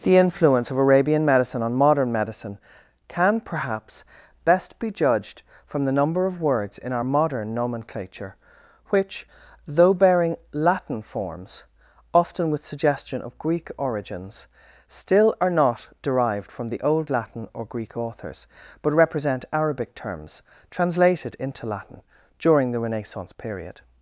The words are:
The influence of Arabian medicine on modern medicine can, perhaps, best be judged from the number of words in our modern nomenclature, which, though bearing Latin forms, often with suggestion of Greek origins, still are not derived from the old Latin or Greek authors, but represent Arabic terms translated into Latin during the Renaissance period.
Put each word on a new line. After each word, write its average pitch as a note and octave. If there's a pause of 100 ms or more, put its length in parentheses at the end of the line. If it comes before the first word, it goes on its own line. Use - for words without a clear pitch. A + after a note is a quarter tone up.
The F#3
influence D#3+
of B2+
Arabian C#3
medicine B2+
on A#2
modern C#3
medicine G#2+ (500)
can, G3+
perhaps, C3 (420)
best -
be A3+
judged B2+ (240)
from C#3
the C3+
number D#3+
of F3+
words B2
in B2+
our A#2+
modern C3
nomenclature, A2+ (540)
which, G3 (400)
though F3
bearing F3+ (160)
Latin D3+
forms, F#2 (500)
often F3
with D3
suggestion C#3
of -
Greek E3
origins, G#2 (420)
still -
are F#3
not C#3+ (140)
derived A#2+
from A#2
the A2+
old D#3
Latin A2+
or A#2+
Greek A#2
authors, A2+ (380)
but D3
represent D3
Arabic D3+
terms E2 (260)
translated F3
into C3+
Latin - (340)
during C#3+
the A#2+
Renaissance A2
period. F#2+ (200)